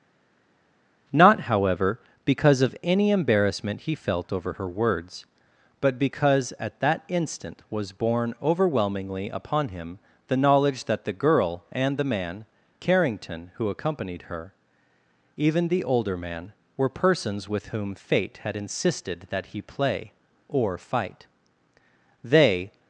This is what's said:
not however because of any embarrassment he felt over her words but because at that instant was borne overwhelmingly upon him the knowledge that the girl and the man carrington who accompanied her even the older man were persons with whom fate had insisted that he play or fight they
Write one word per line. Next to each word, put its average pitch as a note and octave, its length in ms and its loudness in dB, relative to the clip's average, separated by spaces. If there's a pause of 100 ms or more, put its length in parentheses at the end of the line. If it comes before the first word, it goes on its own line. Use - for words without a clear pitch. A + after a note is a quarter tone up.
(1120)
not F#3 300 8
however G2 580 2 (260)
because C#3 360 4
of A#2+ 220 0
any G3+ 280 2
embarrassment G#2+ 720 0
he D#3 140 -4
felt F2+ 360 -4
over F#2 220 -4
her F#2+ 160 -6
words F2+ 560 -2 (540)
but C3 180 0
because C#3 640 0
at A2 200 -8
that D3+ 280 0
instant - 600 -6
was G#2 220 -6
borne A#2 500 -2
overwhelmingly G#2 880 0
upon D3 400 -4
him F2 300 -12 (280)
the C3 100 0
knowledge C#3 480 4
that G#2+ 200 -2
the G#2+ 80 -4
girl G2 580 0
and C3+ 280 -2
the C#3+ 60 -2
man G2+ 400 -4 (360)
carrington G#2+ 760 -2
who A2+ 140 -2
accompanied G2 540 -6
her F2 300 -10 (840)
even D#3 320 0
the F3 160 0
older A2+ 320 0
man E2+ 360 -8 (240)
were C3+ 120 0
persons A2 600 -2
with G#2 200 -4
whom G2+ 260 -6
fate - 440 -2
had G#2 180 -6
insisted G2+ 720 -4
that F#2+ 160 -4
he G#2+ 160 -8
play A#2 500 -4 (360)
or G#2+ 300 0
fight - 480 -6 (1000)
they A#2 480 4 (180)